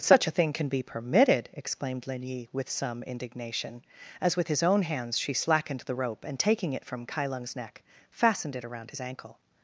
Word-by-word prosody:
"Such 270 Hz, -, +9 dB
a 160 Hz, -, 0 dB
thing 160 Hz, -2 st, +3 dB
can 150 Hz, 0 st, -1 dB
be 135 Hz, -1 st, 0 dB
permitted," 130 Hz, -, +4 dB
exclaimed 135 Hz, -4 st, -5 dB
Lin 130 Hz, -1 st, -5 dB
Yi, 125 Hz, -2 st, -7 dB
with 135 Hz, -1 st, -4 dB
some 120 Hz, -3 st, -3 dB
indignation, 120 Hz, -1 st, -6 dB, 0.4 s
as 180 Hz, -1 st, +3 dB
with 175 Hz, -2 st, +1 dB
his 155 Hz, 0 st, +2 dB
own 195 Hz, +4 st, +6 dB
hands 125 Hz, -10 st, -1 dB
she -, -, -1 dB
slackened 155 Hz, -1 st, +2 dB
the -, -, -4 dB
rope 125 Hz, -4 st, -3 dB
and, 135 Hz, -3 st, -7 dB
taking 210 Hz, -8 st, +3 dB
it -, -, -5 dB
from 120 Hz, -1 st, -7 dB
Kai 145 Hz, +3 st, -2 dB
Lung's 125 Hz, -2 st, -6 dB
neck, 120 Hz, -4 st, -10 dB, 0.3 s
fastened 200 Hz, -, +2 dB
it 125 Hz, -2 st, -6 dB
around 115 Hz, -1 st, -10 dB
his 140 Hz, -2 st, -8 dB
ankle. 130 Hz, +1 st, -9 dB
130 Hz, 205 wpm, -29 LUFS, 125-155 Hz, 0.4 s, Such